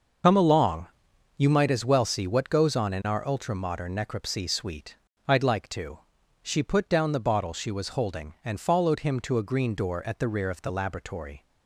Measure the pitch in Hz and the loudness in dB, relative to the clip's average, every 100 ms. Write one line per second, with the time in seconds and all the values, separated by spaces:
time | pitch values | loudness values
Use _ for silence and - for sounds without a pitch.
0 | _ _ 175 202 170 156 110 82 90 _ | _ _ 4 6 6 6 4 0 -10 _
1 | _ _ _ - 143 147 143 123 117 135 | _ _ _ 0 4 4 4 0 2 2
2 | 113 - 92 120 - 156 156 135 104 95 | 2 -2 0 0 2 2 2 2 0 -2
3 | 104 107 139 139 - 98 92 87 87 95 | -2 -2 -2 -4 -4 -4 -4 -4 -4 -4
4 | 107 104 - - 90 - 101 - - - | -4 -6 -6 -6 -4 -4 -6 -10 -14 -20
5 | _ _ - 135 135 110 - - 76 73 | _ _ 2 2 4 0 -4 -10 -10 -12
6 | _ _ _ _ - 156 139 196 - 165 | _ _ _ _ -4 -2 0 0 2 0
7 | 156 147 113 107 90 82 117 98 95 - | 2 0 0 0 -2 -6 -6 -6 -4 -4
8 | 107 85 76 - 120 101 - 175 170 151 | -4 -4 -12 -12 -8 -4 0 2 2 0
9 | 151 131 - 120 101 131 123 101 95 87 | 0 -4 0 -2 0 -2 -2 -2 -2 -4
10 | 107 110 117 107 95 90 - 92 95 90 | -6 -4 -2 -2 -2 -4 -6 -4 -4 -6
11 | - 90 71 71 _ _ | -10 -10 -10 -14 _ _